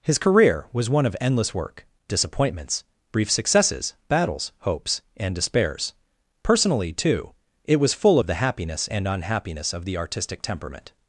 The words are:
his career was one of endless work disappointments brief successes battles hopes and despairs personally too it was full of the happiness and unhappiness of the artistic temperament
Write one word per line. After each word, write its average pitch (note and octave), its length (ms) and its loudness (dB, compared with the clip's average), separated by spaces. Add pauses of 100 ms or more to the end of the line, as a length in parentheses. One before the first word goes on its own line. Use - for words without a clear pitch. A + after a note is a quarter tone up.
his D#3 160 0
career F#3+ 560 4
was A#2+ 160 -2
one C#3+ 160 4
of G#2 160 0
endless B2 320 0
work - 320 -8 (220)
disappointments F#2 760 -4 (280)
brief G#2+ 180 0
successes - 680 0 (120)
battles D3 520 -2
hopes - 420 -4 (160)
and F#2+ 180 -4
despairs E2+ 580 -2 (500)
personally D3 500 2
too A#2+ 380 -2 (340)
it D3+ 160 2
was C#3 120 2
full F#3+ 260 6
of G#2+ 100 4
the F2 80 0
happiness E2+ 540 -4
and G2+ 200 -2
unhappiness F#2+ 680 -4
of F2 120 -8
the F#2 120 -4
artistic - 460 -6
temperament D2+ 500 -8 (160)